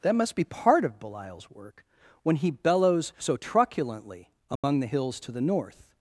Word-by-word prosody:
That - - +2
must 230 0 0
be 175 - +1
part - - +4
of 115 -9 -4
Belial's 105 -3 -14
work 105 0 -21 0.4
when 160 0 +2
he 175 +3 0
bellows 170 +2 +2
so - - -2
truculently 115 - -2 0.2
among 140 0 -1
the 130 - -3
hills 130 +1 -3
to - - -12
the 120 0 -7
north. 175 +4 -3
140 Hz, 180 wpm, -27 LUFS, 105-170 Hz, 0.4 s, part